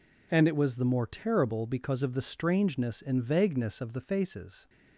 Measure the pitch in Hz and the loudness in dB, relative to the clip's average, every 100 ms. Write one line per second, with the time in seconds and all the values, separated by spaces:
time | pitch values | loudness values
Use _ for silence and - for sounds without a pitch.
0 | _ _ _ 165 156 147 143 120 123 127 | _ _ _ 4 4 4 0 2 0 2
1 | 117 - 226 226 123 113 113 127 - 127 | -2 -4 0 2 2 0 -2 -4 -2 -2
2 | 135 127 - - 165 185 202 131 120 110 | -2 -2 -6 -2 0 2 2 0 -4 -4
3 | 139 127 117 160 202 135 113 - 117 123 | -2 0 2 2 2 2 -2 -4 -8 -8
4 | - 196 185 98 87 - - _ _ | -4 -4 -2 -6 -14 -16 -20 _ _